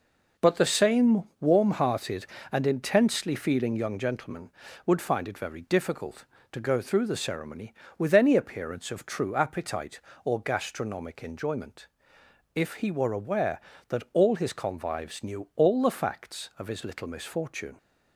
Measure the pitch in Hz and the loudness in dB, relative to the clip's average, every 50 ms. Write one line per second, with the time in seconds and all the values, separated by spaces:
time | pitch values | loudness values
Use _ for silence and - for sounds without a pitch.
0 | _ _ _ _ _ _ _ _ - 170 170 - 170 - - - 202 214 226 247 | _ _ _ _ _ _ _ _ 4 4 6 6 2 2 4 4 4 4 6 6
1 | 247 233 226 202 - - _ _ 147 147 170 196 214 208 170 - 147 127 117 104 | 6 6 6 4 2 -4 _ _ 4 6 6 6 6 4 2 2 2 2 2 -2
2 | - - 104 90 - - - - - - - 139 135 139 139 131 - - - 208 | -4 -4 -6 -6 -8 -12 -18 -18 -10 -4 -2 0 2 2 0 0 -2 2 4 4
3 | 240 226 - - - 180 147 - - 160 139 127 120 117 113 110 113 107 104 95 | 4 4 2 -2 -2 -4 -4 -2 0 0 2 2 2 0 0 -2 -2 -4 -4 -4
4 | 127 123 123 - - - 80 85 87 - _ - - - - - _ - 180 170 | -4 -4 -4 -4 -8 -12 -12 -12 -14 -18 _ -20 -20 -20 -20 -6 _ 2 2 2
5 | - - 143 104 87 107 98 - 98 85 78 82 85 _ 180 185 - - 165 - | 2 -2 -2 -2 -2 -6 -8 -8 -8 -8 -8 -12 -4 _ 0 2 2 0 -6 -6
6 | - 73 - - - _ _ _ _ _ - 127 113 131 131 120 - - - 202 | -8 -12 -12 -14 -20 _ _ _ _ _ -12 -6 0 0 0 0 0 2 2 2
7 | 240 214 151 - - - 92 78 78 76 76 82 104 - _ - - - - - | 2 2 -2 -4 -4 -6 -6 -6 -8 -10 -12 -12 -14 -14 _ -20 -20 -20 -6 -4
8 | 160 156 175 202 240 285 277 180 - - - 107 85 80 87 90 - - - - | 0 6 6 8 8 8 6 4 2 0 -8 -8 -6 -6 -8 -8 -8 -10 -10 -10
9 | - - - - 117 95 110 131 156 147 - 175 - - - 85 76 - - - | -10 -10 -4 -4 -4 -2 0 0 -2 -2 -2 -8 -8 -6 -6 -6 -8 -10 -16 -20
10 | _ - - - _ 135 120 113 - - 123 104 - - - - 120 107 101 90 | _ -20 -20 -8 _ -2 -2 -2 -2 -2 -4 -2 -4 -8 -8 -8 -6 -6 -6 -8
11 | 85 82 - - - 82 82 - - 147 156 120 76 71 _ - - _ _ _ | -8 -10 -12 -12 -12 -12 -10 -6 -6 -4 -4 -6 -8 -12 _ -20 -20 _ _ _
12 | _ _ _ _ _ _ _ _ _ _ _ 160 165 - - - 226 208 170 139 | _ _ _ _ _ _ _ _ _ _ _ -4 -4 -4 -4 -4 -4 -4 0 0
13 | 131 120 107 101 104 135 196 214 151 101 78 - - - - - _ _ - 123 | 0 0 -2 -4 -4 -4 -2 -2 0 -2 -2 -6 -12 -20 -20 -20 _ _ -4 -4
14 | - _ - 165 190 220 233 170 175 131 - - - 101 92 82 - 82 80 80 | -4 _ 4 4 4 4 4 0 -2 -6 -4 -4 -6 -6 -6 -4 -4 -4 -4 -4
15 | 80 78 - - - 101 101 101 101 _ _ - 156 175 233 254 262 247 - - | -6 -10 -12 -10 -10 -8 -8 -10 -12 _ _ 4 6 6 6 4 2 0 0 0
16 | - 110 - _ - - - - - - _ - 98 98 113 92 - 95 90 - | -4 -4 -4 _ -16 -16 -14 -14 -14 -16 _ -12 -8 -8 -8 -8 -8 -10 -10 -8
17 | - 85 82 78 - - - 165 160 139 - - - 69 65 _ _ _ _ _ | -10 -10 -10 -10 -12 -8 -6 -6 -6 -6 -10 -12 -12 -12 -14 _ _ _ _ _
18 | _ _ _ | _ _ _